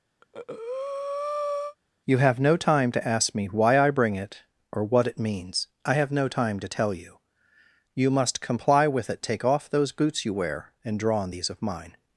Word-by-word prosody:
"You 130 -1 +4
have 130 -2 +4
no 150 +5 +4
time 145 -7 +3
to 120 - -2
ask 115 -1 +2
me 100 -2 -2
why 110 +6 +4
I 140 +1 +6
bring 120 -7 +2
it, 95 +1 -10 0.3
or 105 - -3
what 120 +3 +3
it 120 - -5
means; 95 -5 -3 0.2
I - - +3
have 145 -2 +1
no 140 -2 0
time 115 -5 -2
to 95 -1 -9
tell 105 -3 -1
you. 85 0 -14 0.8
You 135 +1 +2
must 130 -2 +1
comply 145 +4 +4
with 130 -7 -2
it - - -6
take 115 -1 -3
off 145 +4 +1
those 145 -3 +1
boots 150 0 0
you 110 -4 -3
wear, 100 - -5
and 105 -1 -4
draw 110 0 +1
on 95 -2 -6
these 90 -1 -4
of - - -14
mine." - - -7
120 Hz, 190 wpm, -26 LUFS, 105-140 Hz, 0.8 s, I